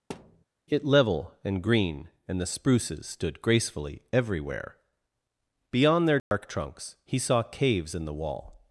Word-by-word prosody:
It 145 0 0
level 140 0 +4
and 95 -3 -3
green 100 -11 +1 0.2
and 95 - -4
the 90 - -2
spruces 120 +5 0
stood - - -6
gracefully 95 -11 0
everywhere. 100 - -2 0.9
Beyond 155 +6 +5
their 145 -2 +5
dark 105 -5 -3
trunks - - -8
he 130 - -2
saw 125 -3 +2
caves 105 - 0
in 80 -3 -6
the 75 - -7
wall. 75 +1 -8
115 Hz, 140 wpm, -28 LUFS, 85-135 Hz, 0.9 s, Beyond